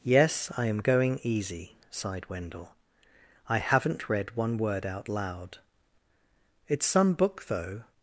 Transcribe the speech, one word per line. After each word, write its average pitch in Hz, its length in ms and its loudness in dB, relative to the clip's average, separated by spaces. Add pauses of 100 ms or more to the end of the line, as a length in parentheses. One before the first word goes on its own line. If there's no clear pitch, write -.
"Yes, 135 540 4
I 120 80 -2
am 107 140 0
going 127 420 2
easy," 90 560 -4 (140)
sighed 95 360 -8
Wendell. 87 480 -10 (720)
"I 113 120 0
haven't - 520 0
read 104 280 -2
one 113 200 0
word 101 280 -2
out 95 240 -8
loud. 90 480 -6 (1080)
It's 147 180 -2
some 190 280 4
book, 185 340 0
though!" 95 360 -6 (200)